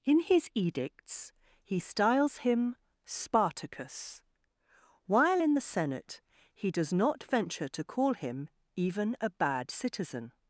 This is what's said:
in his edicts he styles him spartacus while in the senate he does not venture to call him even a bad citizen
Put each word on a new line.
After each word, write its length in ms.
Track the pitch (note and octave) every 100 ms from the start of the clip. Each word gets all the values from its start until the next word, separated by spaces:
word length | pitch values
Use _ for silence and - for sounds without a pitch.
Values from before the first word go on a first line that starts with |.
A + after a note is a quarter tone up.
in 160 | - D#4
his 280 | E4+ F4+ -
edicts 760 | - F3 - B2+ - - - - _ _ _
he 160 | _ F3+
styles 580 | - - G#3 C4 C#4+ -
him 380 | B3 A#3+ A#3+ B3 _ _
spartacus 1200 | - - - A3+ F#3 - C3+ - C3 - - - _ _ _ _ _ _ _ _
while 340 | - G#3 D#4+ F#4
in 180 | D#4+
the 80 | C#4+
senate 600 | - F#3+ D3+ C3 - - _ _ _
he 180 | _ G3
does 220 | E3+ D#3
not 300 | F3+ G#3+ C4
venture 440 | - A#3+ E3+ - C#3
to 160 | -
call 300 | D#3 - C4+
him 340 | B3 C3 B2+ D3 _ _ -
even 400 | F3+ F#3+ G#3 A#3+
a 100 | A3
bad 400 | _ D3+ C3 B2
citizen 640 | - B3 - F3+ B2 A#2 _